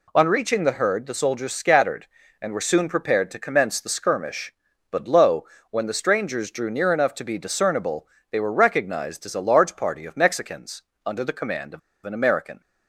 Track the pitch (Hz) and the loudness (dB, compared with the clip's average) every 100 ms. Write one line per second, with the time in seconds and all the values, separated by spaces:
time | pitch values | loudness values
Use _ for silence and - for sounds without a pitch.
0 | _ 156 160 233 233 226 151 117 110 98 | _ 2 4 2 0 0 0 2 0 0
1 | 131 123 135 127 127 - - 151 107 65 | -6 -2 -2 -2 -6 -4 4 6 4 -4
2 | - _ _ _ 110 104 - 175 165 165 | -12 _ _ _ -8 -6 2 2 2 -4
3 | 147 107 92 - - 139 123 - - - | 2 2 0 -6 0 2 2 -2 -6 -2
4 | 185 127 76 - - _ _ _ _ 92 | 0 0 -4 -10 -12 _ _ _ _ -6
5 | - 165 127 82 - - _ 113 110 107 | 2 6 6 4 -4 -20 _ -4 -4 -2
6 | 180 214 190 127 107 - 113 117 185 160 | 0 0 0 -6 -6 -6 -6 -2 0 2
7 | 139 - 117 107 92 - 196 143 90 76 | 0 -2 -8 -8 -6 0 0 0 -4 -6
8 | _ _ _ 110 107 123 226 151 95 82 | _ _ _ -2 0 2 2 2 -4 -6
9 | 73 85 101 101 98 135 175 - 98 78 | -8 -10 -8 -4 4 4 4 0 -4 -4
10 | 80 139 180 - - 80 60 - _ _ | -12 0 0 0 -10 -14 -14 -18 _ _
11 | - 107 127 - 127 80 71 80 _ _ | -8 -6 -6 -6 -6 -6 -8 -16 _ _
12 | 101 107 127 87 - - _ _ | -12 0 2 2 -2 -20 _ _